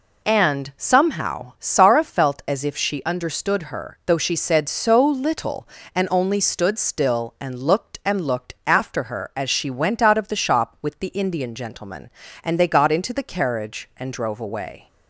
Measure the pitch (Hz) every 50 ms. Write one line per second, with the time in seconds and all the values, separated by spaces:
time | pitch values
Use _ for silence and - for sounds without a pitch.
0 | _ _ _ _ _ - 220 214 185 151 143 139 139 139 _ _ - - 254 262
1 | 320 339 214 160 117 87 67 - - 123 - _ - - - - 190 196 233 302
2 | 320 - _ - 160 143 139 - - - 143 131 139 147 139 - - - 151 139
3 | - 165 175 180 165 160 - - - 196 202 190 160 135 139 98 69 - - _
4 | _ - 165 160 - - 170 147 - - 165 156 151 - - - - 226 226 240
5 | 269 302 285 254 262 311 320 - - - - - - _ - - - - _ 185
6 | 185 - 185 180 185 190 202 202 190 - - - 175 190 220 - - - - -
7 | 143 131 120 117 117 113 _ _ 135 135 127 123 131 147 185 226 _ _ - -
8 | _ 190 202 196 170 139 127 123 _ - - _ _ - 165 190 - - - 160
9 | 123 - 123 98 95 - _ 139 139 127 - - - 139 127 123 151 180 233 -
10 | 233 214 214 220 202 - 214 - - - 143 120 117 - _ _ - 147 - _
11 | - 175 _ 196 196 190 170 147 131 120 113 117 120 110 - - 107 98 92 73
12 | 62 - _ - - - - - - - 170 170 180 175 - 147 143 151 156 165
13 | 185 - 226 277 - - - 180 143 127 120 110 107 107 - - - _ _ _
14 | 131 131 123 - 117 110 107 107 117 101 107 107 92 - - - - _ _ _
15 | _